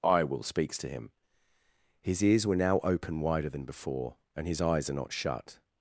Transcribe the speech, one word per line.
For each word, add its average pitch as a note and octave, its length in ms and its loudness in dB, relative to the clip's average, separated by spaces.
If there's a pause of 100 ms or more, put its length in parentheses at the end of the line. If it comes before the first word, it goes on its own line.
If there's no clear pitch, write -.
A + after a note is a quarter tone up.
I F2 200 6
will C2+ 200 -2
speaks - 340 -2
to - 100 -8
him; A#1+ 240 -10 (880)
his F#2 220 -2
ears G#2+ 240 6
were G2 100 2
now F#2 240 4
open E2+ 400 0
wider D#2 300 0
than C#2 160 -8
before, B1+ 500 -8 (200)
and D#2 100 -6
his E2 160 -2
eyes D#2+ 300 2
are C#2 40 -4
not C#2 180 -6
shut. - 460 -6 (220)